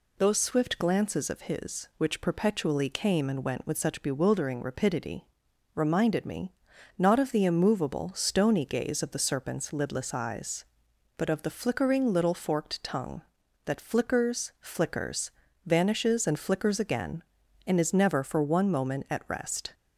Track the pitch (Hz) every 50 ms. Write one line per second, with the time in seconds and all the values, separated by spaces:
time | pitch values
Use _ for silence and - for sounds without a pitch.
0 | _ _ _ _ 190 202 214 - - - - 247 247 - - - 175 170 185 196
1 | 214 196 - 160 131 - - - - - 160 - - - - - - _ _ _
2 | 160 156 - - - 180 165 - - 214 208 - - 165 147 143 139 135 - -
3 | - 208 185 160 139 135 135 135 131 131 127 - - - 156 - - 160 - -
4 | - 151 135 139 170 202 220 190 147 131 127 120 - 127 - - - 208 196 143
5 | - - 85 185 _ _ _ _ _ _ _ _ _ _ _ - 156 151 165 185
6 | 226 233 180 143 - - 85 85 180 190 _ _ _ _ - - - - _ -
7 | 180 190 220 254 277 254 - 214 190 180 170 170 175 208 226 196 156 135 - -
8 | - 180 - - - - - 190 202 226 226 180 131 - - 123 - - 151 -
9 | - 151 - 151 - - 143 131 - - 127 135 - - - 147 147 131 120 127
10 | 127 - - 127 117 117 104 - - - - - - _ _ _ _ _ _ _
11 | _ _ _ - 165 170 156 147 - 160 - - - 240 247 - 269 262 262 269
12 | 262 240 190 170 170 170 180 - - - 156 151 - - - - - - - 135
13 | 127 - - - - _ _ _ _ _ _ _ _ - 147 - - - - 226
14 | 233 - 254 240 240 240 240 - - - _ _ - - - - 170 - - -
15 | 87 - - - - - _ _ _ _ _ _ _ 165 165 165 180 202 214 -
16 | - 226 226 233 - - 151 - - - 190 190 - 214 202 202 208 - 139 117
17 | 95 76 - 170 _ _ _ _ _ _ _ _ _ - 185 170 165 - - 185
18 | 196 196 - 139 135 - - 160 151 143 160 180 202 202 175 135 131 131 135 139
19 | - _ 151 - - - - - - - - - - - - _ _ _ _